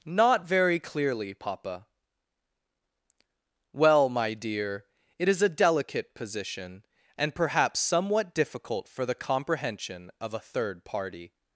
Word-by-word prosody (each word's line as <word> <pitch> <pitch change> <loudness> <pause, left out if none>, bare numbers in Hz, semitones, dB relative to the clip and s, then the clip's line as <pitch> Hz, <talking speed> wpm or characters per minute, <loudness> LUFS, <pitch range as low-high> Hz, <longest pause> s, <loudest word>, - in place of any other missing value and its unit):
"Not 220 +5 +4
very 180 -1 +4
clearly, 130 -11 -3
papa." 95 +1 -8 1.9
"Well, 150 -1 +7
my 115 -3 -1
dear, 105 -2 -5 0.3
it 180 +2 +1
is 195 -1 +4
a 205 - +6
delicate 155 -3 +1
position, 95 +2 -8 0.3
and 150 0 -1
perhaps 165 -4 +2
somewhat 190 +1 +1
difficult 155 -3 -3
for 130 -1 -5
the 125 - -1
comprehension 120 - -4
of 115 0 -7
a 110 - -5
third 90 -4 -5
party. 85 -3 -8
135 Hz, 120 wpm, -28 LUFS, 105-170 Hz, 1.9 s, Well